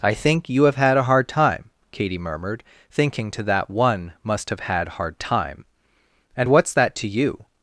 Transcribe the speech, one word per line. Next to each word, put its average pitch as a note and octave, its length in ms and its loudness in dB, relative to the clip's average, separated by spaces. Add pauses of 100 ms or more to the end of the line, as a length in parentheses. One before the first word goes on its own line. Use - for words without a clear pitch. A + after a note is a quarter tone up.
"I G#2 120 2
think D#3+ 340 0
you C3+ 140 2
have C#3+ 140 4
had C3+ 200 4
a C3+ 60 2
hard C3 240 2
time," C#3+ 420 0 (220)
Katie F#2 260 -4
murmured, E2+ 460 -8 (260)
thinking C#3 420 -2
to A2 120 -8
that G2 260 0
one G2+ 440 0 (100)
must G#2+ 260 -4
have G2+ 120 -6
had E2+ 360 -4
hard E2 220 -6
time D#2+ 460 -4 (680)
"And B2 140 -2
what's C3 260 4
that B2 220 2
to - 120 -6
you? A2 400 -2 (160)